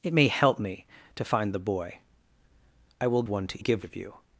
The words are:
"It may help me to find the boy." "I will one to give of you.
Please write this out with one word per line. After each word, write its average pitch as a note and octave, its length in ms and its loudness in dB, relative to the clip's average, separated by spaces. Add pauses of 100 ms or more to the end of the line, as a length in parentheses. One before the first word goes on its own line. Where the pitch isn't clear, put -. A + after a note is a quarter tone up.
"It E3 100 -2
may D3 160 6
help C3+ 280 4
me G2 300 -8 (260)
to - 100 -8
find G#2+ 300 0
the G2 60 -4
boy." F#2 400 -4 (1000)
"I B2+ 60 0
will B2 220 2
one G2+ 180 -4
to - 180 -12
give A2+ 280 0
of - 120 -16
you. G2 220 -12 (220)